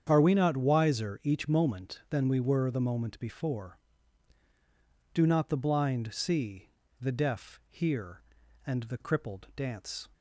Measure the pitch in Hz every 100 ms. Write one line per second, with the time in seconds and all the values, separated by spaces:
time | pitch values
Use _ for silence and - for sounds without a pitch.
0 | - 151 160 196 180 135 131 151 160 120
1 | 107 101 147 147 147 156 165 92 92 -
2 | _ 147 131 131 127 135 131 123 123 120
3 | 113 - 113 - 160 117 92 - _ _
4 | _ _ _ _ _ _ _ _ _ _
5 | _ - 165 165 151 143 147 147 143 127
6 | 113 - - 165 110 95 - _ _ _
7 | 127 127 147 113 - - _ - 170 131
8 | 92 87 _ _ _ - - 127 117 123
9 | - 156 113 95 - - 135 110 - -
10 | - _